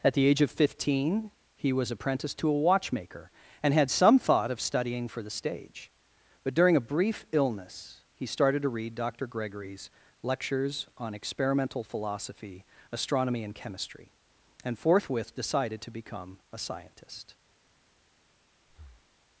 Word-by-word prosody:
At - - +5
the 135 -1 +5
age 140 +2 +6
of 145 - +5
fifteen 150 +7 +1 0.2
he 140 - 0
was 130 -2 0
apprenticed 135 +6 -3
to 155 - +2
a 145 -1 +3
watchmaker, 185 +5 +1 0.3
and 145 - +4
had 145 -3 +4
some 220 +8 +9
thought 120 - +3
of 125 -3 -4
studying 120 -1 -1
for 115 +1 -8
the 105 - -11
stage, 110 +1 -7 0.5
but 135 - -3
during 175 +1 +7
a 145 - +5
brief 175 - 0
illness, 125 - -2
he - - -7
started 140 +1 +2
to 140 - +2
read 115 -2 -6
Doctor 120 +2 -4
Gregory's 100 -4 -8 0.3
"Lectures 135 +2 -2
on 115 -3 -7
Experimental 135 +5 -1
Philosophy, 105 -2 -7 0.3
Astronomy 125 -1 0
and 105 -1 -8
Chemistry," - - -9 0.5
and 120 -3 -4
forthwith 160 - +2
decided 110 0 -2
to 120 - -11
become 100 -5 -11
a - - -13
scientist. - - -10
130 Hz, 140 wpm, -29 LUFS, 115-145 Hz, 0.5 s, some